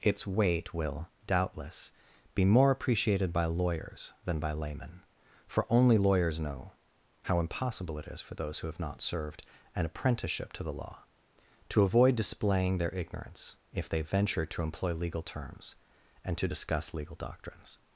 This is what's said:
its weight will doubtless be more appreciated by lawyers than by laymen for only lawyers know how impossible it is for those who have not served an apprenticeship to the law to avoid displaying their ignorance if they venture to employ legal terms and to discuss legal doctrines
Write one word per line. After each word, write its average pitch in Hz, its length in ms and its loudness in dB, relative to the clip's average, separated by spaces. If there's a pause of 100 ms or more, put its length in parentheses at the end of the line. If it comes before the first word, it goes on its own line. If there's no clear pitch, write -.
its - 240 0
weight 95 480 2
will 76 360 -4 (160)
doubtless - 680 -2 (420)
be 92 120 4
more 127 260 8
appreciated 98 640 0
by 85 100 2
lawyers 85 680 -2 (100)
than 82 160 0
by 78 140 -2
laymen 76 500 -8 (420)
for - 220 0
only 120 300 6
lawyers 90 420 4
know 71 320 -6 (520)
how 90 140 0
impossible 85 600 -2
it 73 100 -8
is - 140 -10
for - 120 -12
those 76 260 -6
who 85 80 -4
have 78 120 -8
not 76 220 -4
served 78 440 -4 (300)
an 90 80 0
apprenticeship - 680 -2
to - 100 -8
the 76 100 -4
law - 300 -10 (640)
to 107 140 4
avoid 117 340 6
displaying 95 640 2
their 85 160 0
ignorance 85 640 -8 (160)
if - 160 -2
they 80 120 0
venture 98 440 0
to - 160 -4
employ 82 320 -2
legal 82 280 -2
terms - 540 -10 (480)
and 92 140 -2
to 92 100 0
discuss - 480 -2
legal 76 240 -8
doctrines - 600 -12 (160)